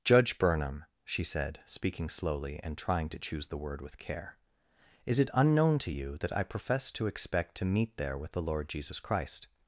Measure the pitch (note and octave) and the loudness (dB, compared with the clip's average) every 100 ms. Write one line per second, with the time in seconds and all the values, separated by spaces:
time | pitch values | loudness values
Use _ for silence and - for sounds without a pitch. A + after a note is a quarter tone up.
0 | - B2 B2 - F2+ D#2+ C#2+ D2 - _ | 8 6 6 2 4 4 0 -6 -12 _
1 | - - F2 D#2+ C2+ D#2 - - F#2+ - | -8 0 0 0 -4 -8 -8 -4 -4 -2
2 | D#2+ - E2+ D2 C#2 D2 D#2+ D2+ - F2 | -4 -2 -2 -2 -4 -6 -6 -4 0 0
3 | D#2 - - D#2 D2 D2 D2 C#2+ C#2+ - | 0 -6 -6 -6 -6 -6 -6 -8 -10 -12
4 | - - - - _ _ _ _ _ _ | -8 -8 -8 -18 _ _ _ _ _ _
5 | - B2 C3 B2+ D3 D3+ D#3+ D3+ - C#2+ | 2 4 4 6 6 6 6 4 0 -4
6 | C#2 C#2+ - - G2 G#2 - C3 - - | -6 -4 -2 -2 -4 -6 -2 -2 -2 -2
7 | A2 - - F2+ E2+ - F#2 G2+ A2+ - | -4 -2 -2 -2 -2 -2 2 2 0 -2
8 | C#2+ C#2 D#2 F2+ E2 D2+ D2 D2+ C#2+ - | -4 -4 -4 -4 -2 -2 -2 -6 -6 -8
9 | - G2+ C2+ - - _ | -2 -4 -2 -10 -12 _